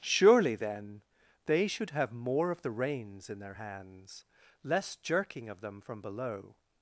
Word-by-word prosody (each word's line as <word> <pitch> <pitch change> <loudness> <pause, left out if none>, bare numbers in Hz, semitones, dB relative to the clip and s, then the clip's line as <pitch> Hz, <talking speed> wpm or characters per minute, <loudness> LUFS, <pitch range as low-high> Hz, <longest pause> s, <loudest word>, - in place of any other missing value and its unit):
Surely, 205 - +7
then, 105 -1 -8 0.4
they 165 +7 +3
should 210 -2 -4
have 145 -6 -1
more 125 +9 -1
of 175 0 -7
the - - -3
reins 115 -6 -5
in 105 -1 -10
their 100 -1 -13
hands, 95 -2 -14 0.4
less - - -1
jerking 135 - -3
of 95 -3 -13
them 100 -2 -11
from 115 -3 -12
below.... 105 -1 -8
110 Hz, 160 wpm, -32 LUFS, 100-145 Hz, 0.4 s, Surely